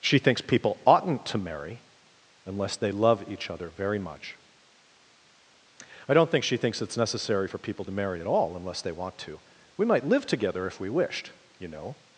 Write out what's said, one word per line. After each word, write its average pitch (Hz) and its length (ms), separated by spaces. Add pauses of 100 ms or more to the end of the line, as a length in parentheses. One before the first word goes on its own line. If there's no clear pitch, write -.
She - 160
thinks 127 240
people 110 440
oughtn't 175 420
to - 100
marry 85 460 (640)
unless 98 300
they 104 160
love 104 380
each 101 200
other 85 200
very 98 300
much. 82 380 (1700)
I 139 40
don't 160 160
think 139 140
she 123 140
thinks 117 240
it's 110 160
necessary 107 500
for 90 140
people 101 260
to 98 60
marry 95 300
at 85 60
all 104 300
unless 87 240
they 90 120
want 92 260
to. 76 220 (360)
We 202 80
might 156 220
live 269 180
together 95 420
if - 140
we 95 80
wished, - 440 (260)
you 90 100
know." 78 280 (220)